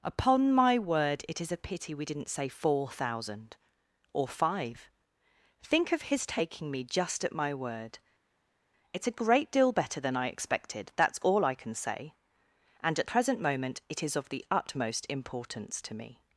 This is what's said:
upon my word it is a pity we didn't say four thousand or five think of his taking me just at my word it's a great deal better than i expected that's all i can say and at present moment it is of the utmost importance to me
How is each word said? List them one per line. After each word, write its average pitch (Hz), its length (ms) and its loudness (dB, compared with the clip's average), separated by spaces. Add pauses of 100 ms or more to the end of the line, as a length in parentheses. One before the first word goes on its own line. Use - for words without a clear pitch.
upon 269 480 4
my 254 280 6
word 156 500 2
it 160 100 -6
is 170 120 -4
a 175 120 -6
pity 170 300 -6
we 147 120 -6
didn't 147 240 -6
say 139 200 -2
four 139 400 2
thousand 110 680 -4 (560)
or 139 140 0
five 160 640 -2 (720)
think 330 300 2
of 320 120 0
his - 220 0
taking 160 460 -4
me 131 120 -4
just 175 400 -2
at - 100 -2
my 147 200 0
word 117 460 -8 (920)
it's - 140 -6
a 240 160 -2
great 240 300 4
deal 262 200 6
better - 280 0
than 131 160 -2
i 127 120 0
expected - 680 -4
that's - 240 2
all 190 260 4
i 135 80 2
can 113 220 -8
say 123 400 -6 (640)
and 160 180 0
at 151 120 0
present 240 300 2
moment 131 480 -2
it - 160 -6
is 151 140 -2
of 139 120 -2
the 135 220 -6
utmost 127 580 -2
importance 123 760 -8
to - 120 -10
me 113 280 -12 (140)